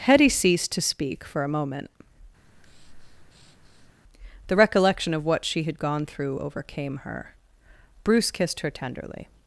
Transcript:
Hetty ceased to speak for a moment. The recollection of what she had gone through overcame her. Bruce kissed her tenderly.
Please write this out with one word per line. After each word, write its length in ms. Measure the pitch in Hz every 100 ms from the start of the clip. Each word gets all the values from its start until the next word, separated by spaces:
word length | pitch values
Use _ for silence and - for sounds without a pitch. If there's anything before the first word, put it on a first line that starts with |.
Hetty 240 | - 285 294
ceased 420 | - 185 175 -
to 100 | -
speak 420 | - - 139 -
for 200 | - 160
a 40 | 143
moment. 440 | 151 143 139 - _ - _ - _ _ - - - - - - - - - - _ - - - _ _ _ - - -
The 80 |
recollection 580 | 190 214 202 190 185 -
of 100 | 160
what 220 | 151 160
she 160 | - 165
had 140 | 160 151
gone 300 | 147 147 151
through 320 | - 139 135
overcame 640 | 143 143 - - 143 131
her. 300 | - - - _ _ _ _ - _ - -
Bruce 260 | 226 -
kissed 300 | - 175 -
her 80 | 151
tenderly. 580 | - 131 - - - - _